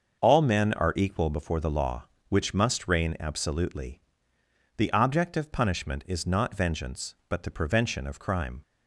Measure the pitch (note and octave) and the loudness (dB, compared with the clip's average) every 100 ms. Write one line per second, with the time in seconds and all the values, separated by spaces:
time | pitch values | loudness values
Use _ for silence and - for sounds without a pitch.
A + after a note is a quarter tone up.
0 | _ _ A2 D3+ C#3+ G#2 G#2 - E2 E2 | _ _ 6 6 6 4 2 2 0 2
1 | G2 - D#2+ D2+ - E2 D#2 D2 C2+ B1+ | -2 0 -2 -2 -2 -2 0 0 -2 -4
2 | - _ _ G2 - F#2+ A#2 - - E2+ | -14 _ _ 0 0 0 0 -2 0 0
3 | E2 - D2+ D2 - D2+ F2 D2+ B1 - | 0 -4 -6 -4 -4 -2 -2 -4 -10 -14
4 | _ _ _ _ _ _ _ - G#2 G#2 | _ _ _ _ _ _ _ -2 2 4
5 | B2+ D3+ F3 D#3+ D3 - A2+ E2+ - C#2 | 4 2 -2 -4 -6 -2 0 0 -4 -8
6 | - F2 F2 F#2 B2 - F2 D#2 B1+ C2+ | -4 -4 0 0 0 0 -2 -2 -6 -10
7 | - _ _ F2 - - D#2 A2 A#2 - | -12 _ _ -6 -6 -4 2 2 0 -4
8 | C#2 C#2 - F#2 C2+ B1+ - _ | -8 -8 -4 -2 -4 -8 -16 _